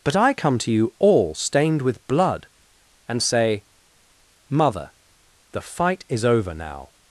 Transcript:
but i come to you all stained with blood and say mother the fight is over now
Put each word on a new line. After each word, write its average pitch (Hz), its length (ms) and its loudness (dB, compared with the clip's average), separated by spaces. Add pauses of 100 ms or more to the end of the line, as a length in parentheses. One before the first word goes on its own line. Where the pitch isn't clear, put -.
but 147 120 -2
i 240 180 4
come 135 260 0
to 120 120 -4
you 110 260 2
all 127 380 4
stained 156 480 0
with 127 240 -4
blood 143 400 0 (600)
and 117 140 -4
say 113 420 0 (880)
mother 135 420 0 (600)
the - 100 -6
fight 180 480 -4
is 117 160 -2
over 110 300 0
now 73 340 -12 (200)